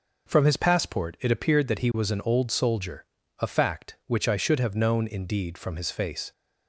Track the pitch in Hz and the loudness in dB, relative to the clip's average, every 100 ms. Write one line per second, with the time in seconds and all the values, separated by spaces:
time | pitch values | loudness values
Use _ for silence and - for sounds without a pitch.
0 | _ _ _ 156 147 143 - 175 - - | _ _ _ 4 4 4 2 2 0 -4
1 | 82 - 127 117 - 151 135 104 120 110 | -4 -4 -2 0 2 2 2 0 0 0
2 | 101 101 - 123 123 - 123 113 92 73 | -2 -2 0 0 0 0 0 0 -4 -10
3 | _ _ _ _ 117 - 127 82 - - | _ _ _ _ -2 0 0 -2 -12 -20
4 | - 113 - 101 - 147 120 101 113 117 | -2 0 0 0 0 0 0 2 2 2
5 | 113 107 92 104 87 85 95 82 87 - | 0 -4 -2 -2 -2 -6 -8 -6 -6 -4
6 | 92 78 - _ _ _ | -4 -6 -12 _ _ _